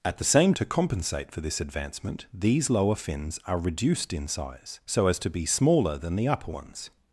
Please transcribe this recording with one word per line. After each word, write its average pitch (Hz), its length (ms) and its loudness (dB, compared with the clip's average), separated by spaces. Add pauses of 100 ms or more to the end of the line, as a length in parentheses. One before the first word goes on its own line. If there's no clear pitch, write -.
At 90 140 0
the - 60 -6
same 175 320 6
to - 100 -2
compensate 87 640 -2
for - 80 -8
this 78 220 -4
advancement 73 720 -6
these 113 360 2
lower 104 280 4
fins 76 500 -6
are 92 100 -2
reduced 90 540 0
in 76 160 -4
size - 580 -10
so 101 220 2
as 90 120 4
to - 100 -4
be 85 160 -4
smaller 135 520 4
than 85 200 -2
the 113 100 0
upper 139 240 -2
ones.' - 400 -12 (220)